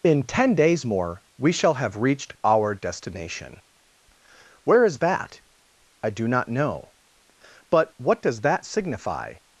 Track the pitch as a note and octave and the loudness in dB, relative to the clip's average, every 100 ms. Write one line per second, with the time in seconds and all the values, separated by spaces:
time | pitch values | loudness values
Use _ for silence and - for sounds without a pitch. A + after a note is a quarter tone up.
0 | F3+ D3 C3 - C4 E3 D#3 E3+ B2 G2 | 4 2 0 0 2 4 4 2 -2 -2
1 | F2 F2 _ - C#3 F3 F3+ C3+ B2 G#2 | -2 -6 _ -2 0 2 0 0 -4 -2
2 | B2+ C#3 - - G#2+ A2 G#2+ G2 F2 - | -2 -2 -6 -2 2 4 2 -4 -8 -8
3 | - F2 E2 - B1+ B1 _ _ _ _ | -12 -12 -12 -12 -14 -20 _ _ _ _
4 | _ _ _ - - _ - A#3 A3+ C3 | _ _ _ -20 -20 _ 4 6 4 2
5 | E3+ F#3+ - - _ _ _ _ _ _ | 0 0 -6 -16 _ _ _ _ _ _
6 | A2 G#2 A2+ B2+ A2+ A#2+ D3 D2+ - _ | -6 -4 0 0 0 -4 -4 -6 -12 _
7 | _ _ _ _ - - _ E3 - - | _ _ _ _ -20 -20 _ 0 0 -4
8 | C3 A3+ D#3 A2+ C#3+ E3+ - A3 F#3 A2 | -2 0 -2 -2 -2 -2 -4 -6 -6 -6
9 | - D2 A1 - _ _ | -6 -8 -10 -14 _ _